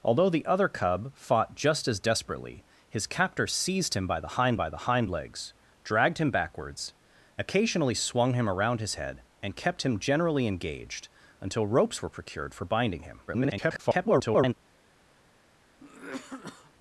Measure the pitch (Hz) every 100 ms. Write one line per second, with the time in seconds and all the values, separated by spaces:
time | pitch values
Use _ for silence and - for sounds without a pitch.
0 | - 120 190 165 - 185 190 - 90 90
1 | 127 - - 117 - - 143 151 - 101
2 | 113 113 - 71 62 67 - - _ 113
3 | - - 185 - 113 - - 190 - -
4 | 92 82 - - 127 113 80 76 - 123
5 | 104 85 62 - - _ _ _ - 107
6 | 143 170 151 101 82 - 71 71 - _
7 | _ - - - 104 190 226 185 135 107
8 | - 120 123 123 113 92 110 120 107 -
9 | 67 65 - _ 101 - 175 175 139 107
10 | - 143 170 143 117 90 85 69 58 -
11 | - - - - 98 113 104 127 233 -
12 | 85 - - - 71 - 92 110 120 82
13 | 76 - - 98 131 98 165 - - 185
14 | 185 160 - 131 131 113 _ _ _ _
15 | _ _ _ _ _ _ _ _ 277 -
16 | 285 269 - 262 175 - - _